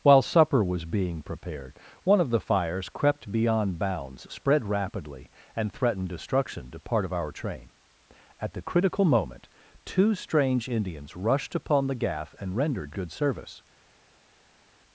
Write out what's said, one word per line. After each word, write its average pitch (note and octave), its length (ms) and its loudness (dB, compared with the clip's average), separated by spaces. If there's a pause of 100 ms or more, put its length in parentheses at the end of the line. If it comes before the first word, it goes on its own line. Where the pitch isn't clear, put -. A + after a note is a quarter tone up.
While C#3 200 8
supper D3 400 4
was F2+ 220 0
being E2+ 360 -2
prepared, D2+ 560 -10 (260)
one G3 160 4
of C#3+ 120 0
the A#2 80 2
fires F#2 500 0
crept - 420 0
beyond A2 460 2
bounds, D#2+ 560 -4
spread C#3 320 0
rapidly, F2 640 -6 (260)
and G#2+ 160 -2
threatened G2 380 -2
destruction E2 640 -4
to D#2 80 -12
part G#2 260 -2
of F2 80 -4
our E2 180 -4
train. D#2 380 -8 (720)
At G#2+ 160 -6
the A2 80 -8
critical F#3+ 420 2
moment G2 420 0 (380)
two G#3 300 2
strange C3 520 0
Indians F#2 480 -4
rushed A2 380 -2
upon C#3 320 0
the C3+ 100 -2
gaff E2+ 440 -4
and F#2 160 -6
rendered G#2+ 380 -2
good F2+ 180 -6
service. C3 500 -4 (1300)